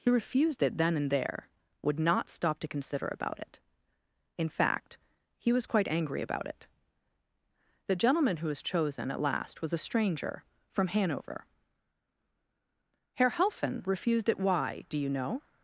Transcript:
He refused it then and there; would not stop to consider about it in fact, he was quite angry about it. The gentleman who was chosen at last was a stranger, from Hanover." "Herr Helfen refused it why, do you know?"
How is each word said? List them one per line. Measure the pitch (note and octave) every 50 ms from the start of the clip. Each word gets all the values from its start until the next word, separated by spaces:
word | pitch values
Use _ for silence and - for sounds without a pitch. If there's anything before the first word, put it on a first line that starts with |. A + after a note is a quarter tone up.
| _
He | A#3+
refused | B3 A#3 - - - C4 D4+ E4 C#4+ - C#3+
it | C3 -
then | D#3 D#3+ E3+ E3+
and | D3+ C#3+ C3+
there; | C#3 C3+ - - - - - _ _ _ _ _ _ _ -
would | D3+ D3 D3+
not | D#3 E3+ G3+ A3 -
stop | - - - - D#3+ D3+ _
to | -
consider | - - C#3+ - - - C3+ - -
about | - - - - - -
it | - _ - - _ _ _ _ _ _ _ _ _ _ _ _ _ _ _
in | - E3 D#3+
fact, | - - D#3+ - G#1 - _ _ - _ _ _ _ _ _ _ _
he | _ - A#3+ A#3+
was | B3+ A#3 -
quite | - G#3+ G3
angry | - D#3+ E3+ E3 C#3 C#3 -
about | - - - - -
it. | - - _ - _ _ _ _ _ _ _ _ _ _ _ _ _ _ _ _ _ _ _ _ _ _ _ _
The | - F#3+
gentleman | F3+ A3+ A#3+ C#4+ E4+ D#4 A3+ F3
who | D3+ E3
was | D#3 D3 - -
chosen | - - E3+ D#3 D3 C#3 - - C3
at | C#3 C3+
last | D3 C#3+ - - - - - -
was | - D3 E3+
a | E3 -
stranger, | - - A3+ G#3+ G3 E3 D3 - - - - _ _ _ _ _ _
from | _ - F#3+
Hanover." | E3+ F3+ G#3+ G3 F3 C#3+ - - - - - - _ _ _ _ _ _ _ _ _ _ _ _ _ _ _ _ _ _ _ _ _ _ _ _ _ _ _ _ _ _ _ _ _ _
"Herr | - B3+ B3
Helfen | - - F4+ G#4 - - - - C3+ - E3+
refused | F#3+ F#3+ F#3 - A#3 A#3 A#3 G#3 -
it | - -
why, | F#3+ F#3+ F#3 D#3+ C3+ - - - -
do | _ -
you | D3 C#3+ C#3
know?" | C#3 C3+ B2+ C#3 G#3+ C#4+ _ _ _ _